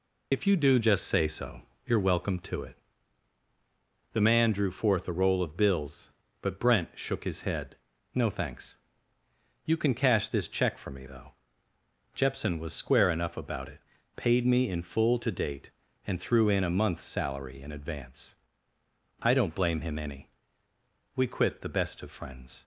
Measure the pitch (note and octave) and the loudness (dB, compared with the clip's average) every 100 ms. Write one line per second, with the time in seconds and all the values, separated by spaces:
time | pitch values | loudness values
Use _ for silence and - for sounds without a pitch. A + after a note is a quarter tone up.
0 | _ _ _ C3+ G3 F#3+ C3+ B2+ A2 G2 | _ _ _ 0 2 4 6 6 6 2
1 | - F#2 D#2 - B1 A#1+ - _ - A#2 | 2 2 2 -2 -8 -10 -18 _ 0 2
2 | F#2+ F2+ - F2+ - D#2+ C2+ - _ _ | 4 2 0 -4 -4 -6 -6 -14 _ _
3 | _ _ _ _ _ _ _ _ _ _ | _ _ _ _ _ _ _ _ _ _
4 | _ A2 G#2+ A#2 A2+ G2 G2 - A2 F#2 | _ 2 4 4 4 2 -2 0 0 0
5 | - F2 F#2+ F#2+ E2+ D#2+ G#2 F2 D2 - | 0 0 2 2 -2 2 2 2 -2 -10
6 | - _ _ _ G2 F2+ A#2+ A2 E2 - | -18 _ _ _ -6 0 2 2 0 -10
7 | - F#2 F#2+ E2+ G2 D#2+ C#2+ - _ _ | -6 -4 -4 -4 -4 -4 -6 -16 _ _
8 | _ B2+ A2+ - D2+ B1 - - _ _ | _ -2 0 -2 -6 -6 -16 -18 _ _
9 | _ _ _ _ _ _ - D#3+ D3 A#2 | _ _ _ _ _ _ -4 0 2 2
10 | C3 A2 - A2 - - B2+ - - C2+ | 2 2 2 -2 -2 -2 -2 -2 -12 -10
11 | C2 C2+ - _ _ _ _ _ _ _ | -12 -14 -16 _ _ _ _ _ _ _
12 | _ - C3+ - G#2 E2 D#2+ - - C3 | _ -2 -2 0 -2 -2 -4 -6 2 4
13 | F#2+ E2 E2+ - D#2 C#2 C2+ C#2+ _ _ | 4 2 -2 -4 -8 -8 -8 -14 _ _
14 | _ - A#2+ B2 B2 B2 B2 F2 E2+ - | _ -4 0 2 2 2 0 -2 -2 0
15 | A2+ A#2+ A#2 F2 D#2 C#2+ - _ _ _ | 2 2 -2 -2 -4 -4 -12 _ _ _
16 | - F2+ - A#2 G#2+ G2 F2+ F2+ G#2+ D#2+ | -6 -6 2 4 4 4 2 2 0 0
17 | - - D2 C#2 C2 C2+ C#2 D2 C#2+ D2 | -4 -4 -2 -4 -8 -10 -8 -8 -6 -8
18 | C2+ - - _ _ _ _ _ _ _ | -8 -14 -16 _ _ _ _ _ _ _
19 | _ _ A#2 C3 F#2+ F2 F2 D#2+ D#2 D2+ | _ _ 2 2 2 2 0 0 -2 -4
20 | D2+ C#2 - _ _ _ _ _ _ _ | -6 -10 -16 _ _ _ _ _ _ _
21 | _ - B2+ - A2 - F2+ F#2 F2 - | _ -2 -2 2 0 0 -4 -2 -2 -4
22 | D2 - C#2 C2 B1+ - | -12 -12 -12 -12 -14 -16